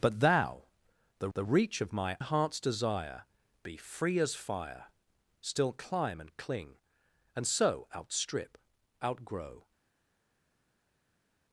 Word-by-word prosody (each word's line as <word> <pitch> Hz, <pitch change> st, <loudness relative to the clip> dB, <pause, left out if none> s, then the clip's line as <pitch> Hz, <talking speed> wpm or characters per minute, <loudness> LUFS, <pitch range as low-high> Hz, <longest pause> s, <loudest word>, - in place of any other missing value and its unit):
But 105 Hz, -2 st, +4 dB
thou, 60 Hz, -, +6 dB, 0.6 s
the 95 Hz, -, -2 dB
the 95 Hz, -, -1 dB
reach 185 Hz, -, +4 dB
of -, -, -2 dB
my 95 Hz, -2 st, -1 dB
heart's 155 Hz, +3 st, +1 dB
desire, 110 Hz, -, -1 dB, 0.4 s
Be 80 Hz, -2 st, -11 dB
free 175 Hz, +2 st, -1 dB
as 155 Hz, -5 st, +3 dB
fire! -, -, -6 dB, 0.5 s
Still 135 Hz, -3 st, +1 dB
climb 140 Hz, -, -3 dB
and 80 Hz, +1 st, -16 dB
cling; 95 Hz, -, -6 dB, 0.6 s
and -, -, -3 dB
so -, -, +4 dB
Outstrip, -, -, -2 dB, 0.5 s
outgrow. 120 Hz, -7 st, -5 dB
115 Hz, 110 wpm, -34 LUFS, 95-150 Hz, 0.6 s, thou